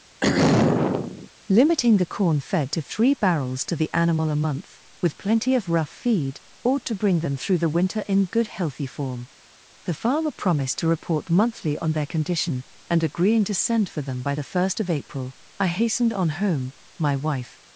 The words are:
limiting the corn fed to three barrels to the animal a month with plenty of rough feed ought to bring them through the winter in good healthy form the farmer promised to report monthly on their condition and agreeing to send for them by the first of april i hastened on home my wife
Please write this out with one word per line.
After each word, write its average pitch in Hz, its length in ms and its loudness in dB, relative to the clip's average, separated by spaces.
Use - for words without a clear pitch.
limiting 240 480 4
the 180 100 2
corn 160 340 0
fed 143 320 -2
to 160 80 -2
three 254 340 2
barrels 139 520 0
to 156 100 -4
the 156 160 -2
animal 165 380 2
a 147 40 -2
month 151 460 -4
with 175 160 0
plenty 226 380 0
of 226 140 -2
rough 165 200 0
feed 165 520 -2
ought 262 200 0
to 226 100 -4
bring 185 260 2
them 139 160 -2
through 180 220 0
the 160 100 2
winter 185 400 0
in 196 160 2
good 226 240 -2
healthy 151 380 -4
form 127 420 -6
the 175 80 -4
farmer 285 400 -2
promised 143 460 -2
to 160 100 0
report 165 420 -2
monthly 170 480 0
on 160 140 -2
their 151 140 -2
condition 156 580 -4
and 170 100 2
agreeing 196 440 2
to 202 100 -2
send 226 340 0
for - 140 -6
them 127 220 -4
by 143 140 -2
the 147 100 -4
first 180 340 0
of 175 100 -2
april 135 460 -4
i 196 80 0
hastened 220 480 0
on 185 140 0
home 151 460 -2
my 143 200 0
wife 135 420 -4